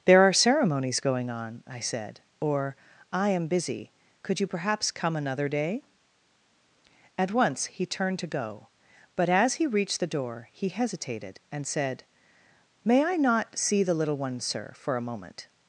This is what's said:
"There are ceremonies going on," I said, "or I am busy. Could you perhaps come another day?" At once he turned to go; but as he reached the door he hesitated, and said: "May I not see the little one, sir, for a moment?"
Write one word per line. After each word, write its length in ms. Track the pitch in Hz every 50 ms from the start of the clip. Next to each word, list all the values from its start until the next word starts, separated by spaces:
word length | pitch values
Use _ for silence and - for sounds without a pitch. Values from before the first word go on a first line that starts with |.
| _
"There 160 | - 185 185
are 120 | 190 196 180
ceremonies 640 | - - 233 269 320 277 175 143 135 131 131 123 -
going 300 | - 139 131 127 123 123
on," 320 | 117 117 113 110 117 120 _
I 120 | 131 131 120
said, 420 | 107 - - 117 107 110 123 - _ _ _ _
"or 360 | 156 151 147 139 139 139 131 _ _ - - - - _ -
I 160 | 180 202 208
am 180 | 190 175 165
busy. 440 | 151 175 180 156 - 117 107 107 - _ _ _ _ _ _ -
Could 160 | - 190 -
you 80 | 196
perhaps 440 | - - 170 165 208 214 214 - -
come 240 | - - - 165 160
another 320 | 156 143 135 131 135 143
day?" 360 | 139 147 147 151 165 208 277 _ _ _ _ _ _ _ _ _ _ _ _ _ _ _ _ _ _ _ _ _ _ _ _ _ _ _
At 140 | - 185 185
once 340 | 202 247 233 165 135 - -
he 180 | - - - 185
turned 320 | - - - 196 190 185 180
to 80 | -
go; 420 | 160 165 143 120 107 104 110 - _ _ _ _ _ - - - _ _
but 140 | - 175 170
as 260 | 180 190 226 262 -
he 120 | - 330
reached 340 | 294 214 208 202 - - -
the 60 | 185
door 420 | 160 160 147 127 120 117 120 120 _
he 180 | _ - 196 190
hesitated, 680 | - 202 247 233 - - - - 117 107 107 92 - - _ _
and 160 | - 147 139
said: 360 | - - 156 139 131 127 - _ _ _ _ _ _ _ _ _ _ _ _ _ _ _ _ _
"May 200 | 208 240 262 294
I 140 | 339 370
not 400 | 330 277 254 233 226 - - -
see 260 | - - - 208 202 196
the 100 | 185 170
little 220 | 156 160 151 147
one, 240 | 139 139 131 127 123
sir, 320 | - - - 113 104 - -
for 220 | - - - 131
a 60 | 120
moment?" 460 | 120 120 120 104 92 80 - - - _ _ _ _